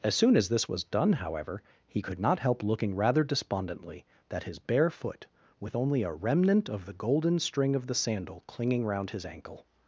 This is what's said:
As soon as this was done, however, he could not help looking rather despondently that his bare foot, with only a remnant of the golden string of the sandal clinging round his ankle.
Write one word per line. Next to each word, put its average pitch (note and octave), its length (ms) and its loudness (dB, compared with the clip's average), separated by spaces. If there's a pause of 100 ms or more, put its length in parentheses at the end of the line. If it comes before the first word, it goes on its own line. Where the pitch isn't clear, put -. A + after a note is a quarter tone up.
As G#2 120 0
soon A#3+ 200 6
as G2+ 140 4
this A#2 180 0
was F#2 160 -4
done, D#3 300 2
however, E2 480 -4 (260)
he - 140 -2
could F#2 220 -4
not C#3+ 180 2
help B2 240 0
looking G#2 320 0
rather B2+ 300 4
despondently F#2 800 -4 (240)
that - 160 -4
his E2+ 160 -10
bare D3 300 2
foot, - 360 -8 (320)
with G#2 160 -8
only C3 280 2
a E2+ 100 -2
remnant F3+ 560 2
of G2 180 -6
the G2 60 -12
golden D#3 480 2
string C#3 340 0
of B2+ 140 -2
the B2 60 -2
sandal G2 520 -4
clinging A#2+ 380 0
round G2 260 -2
his F2+ 140 -8
ankle. - 420 -14 (220)